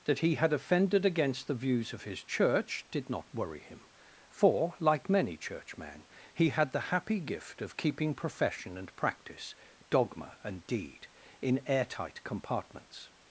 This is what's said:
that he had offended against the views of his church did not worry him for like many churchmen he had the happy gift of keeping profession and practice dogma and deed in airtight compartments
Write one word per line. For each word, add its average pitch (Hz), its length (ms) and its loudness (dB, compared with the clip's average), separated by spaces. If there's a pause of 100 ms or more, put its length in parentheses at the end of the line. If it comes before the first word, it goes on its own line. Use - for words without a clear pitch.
that - 140 2
he 165 160 4
had 156 160 4
offended 180 540 4
against 160 420 2
the 147 60 0
views 123 400 0
of 110 100 -10
his 98 200 -8
church - 680 0
did 135 200 -4
not 95 240 -6
worry 85 260 -4
him - 260 -18 (460)
for 160 480 4
like 156 300 2
many 139 280 2
churchmen - 720 -12 (260)
he 165 160 4
had 143 220 2
the - 180 -2
happy 190 300 0
gift 120 420 -8
of 101 160 -8
keeping 156 380 0
profession - 600 -2
and 95 180 -10
practice - 580 -4 (380)
dogma 104 520 0
and 95 220 -8
deed 90 420 -6 (340)
in 131 260 2
airtight 127 560 -2
compartments - 880 -8 (200)